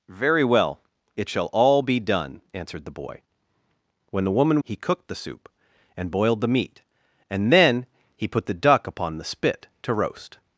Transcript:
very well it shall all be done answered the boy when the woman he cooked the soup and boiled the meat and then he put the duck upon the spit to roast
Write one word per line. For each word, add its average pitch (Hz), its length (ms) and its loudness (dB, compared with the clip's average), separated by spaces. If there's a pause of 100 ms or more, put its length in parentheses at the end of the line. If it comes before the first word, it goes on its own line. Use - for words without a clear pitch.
very 139 340 0
well 107 380 2 (340)
it 107 140 -4
shall 92 240 -2
all 139 280 4
be 127 180 -2
done 90 420 -4 (120)
answered 90 320 -12
the 78 60 -12
boy 71 300 -12 (880)
when 98 140 -2
the 95 80 2
woman 147 300 2
he 107 140 -8
cooked - 320 -6
the 87 80 -8
soup - 340 -14 (460)
and 90 140 -6
boiled 107 320 0
the 117 60 -2
meat 120 340 -2 (480)
and 101 220 0
then 139 340 6 (300)
he 110 120 -6
put - 180 -4
the 101 80 -4
duck 135 340 2
upon 80 300 -6
the 80 60 -10
spit - 440 -4 (140)
to 120 120 -4
roast - 440 -6 (200)